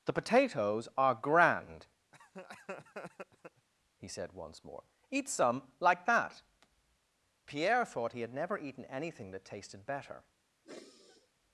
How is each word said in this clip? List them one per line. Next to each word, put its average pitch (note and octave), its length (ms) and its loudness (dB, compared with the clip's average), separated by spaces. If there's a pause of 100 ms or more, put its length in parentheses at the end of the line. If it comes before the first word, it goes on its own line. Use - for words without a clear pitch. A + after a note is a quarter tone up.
"The D3 80 0
potatoes C3+ 760 2 (100)
are C3+ 160 4
grand!" A#2 760 4 (2000)
he G2 140 -16
said F2+ 240 -8
once E2+ 320 -14
more. C#2+ 180 -14 (280)
"Eat C4+ 180 -4
some C3 500 2
like F3+ 280 4
that!" A3 360 0 (1040)
Pierre G3 380 2
thought A#2 260 -4
he B2 100 -8
had A#2 140 -6
never F3 240 -4
eaten C3+ 280 -10
anything C3 440 -8
that F#2+ 140 -12
tasted G2+ 420 -14
better. - 380 -10 (1300)